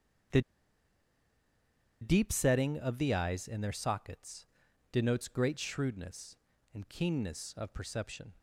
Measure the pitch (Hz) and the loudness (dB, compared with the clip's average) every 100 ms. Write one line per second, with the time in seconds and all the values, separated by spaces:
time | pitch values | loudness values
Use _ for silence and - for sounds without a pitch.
0 | _ _ _ 131 - _ _ _ _ _ | _ _ _ 2 2 _ _ _ _ _
1 | _ _ _ _ _ _ _ _ _ _ | _ _ _ _ _ _ _ _ _ _
2 | 113 185 214 - 139 127 139 151 127 123 | 4 4 6 4 6 6 4 0 -2 0
3 | 147 95 87 92 - 107 104 - 123 101 | 2 2 2 -2 -4 -4 -2 -2 -2 -2
4 | - - - - - _ _ _ _ 123 | -6 -14 -14 -18 -20 _ _ _ _ 2
5 | 117 123 - - 123 151 - - 135 98 | 2 0 -2 0 0 0 -6 -2 -2 -4
6 | 90 - - - _ _ _ 107 98 - | -10 -12 -18 -20 _ _ _ -12 -12 -4
7 | 175 156 98 76 - - 110 - - 113 | 0 0 -2 -6 -12 -10 -8 -8 -6 -6
8 | 104 - 110 - | -6 -10 -16 -18